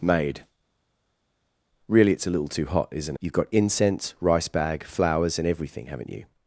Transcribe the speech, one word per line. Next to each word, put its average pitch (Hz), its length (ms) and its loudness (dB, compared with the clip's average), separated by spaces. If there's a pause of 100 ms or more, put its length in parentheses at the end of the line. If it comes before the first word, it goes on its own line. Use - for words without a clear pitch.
Maid. 80 440 -2 (1400)
Really 107 240 6
it's - 140 -2
a 92 40 -2
little 78 180 -2
too 76 180 -4
hot, 80 240 -2
isn't. 73 280 -8
You've - 200 -4
got - 120 0
incense, 104 680 2
rice 85 300 2
bag, 80 340 -2
flowers 82 540 0
and 82 100 0
everything, 78 380 -4
haven't 67 240 -12
you - 180 -14 (180)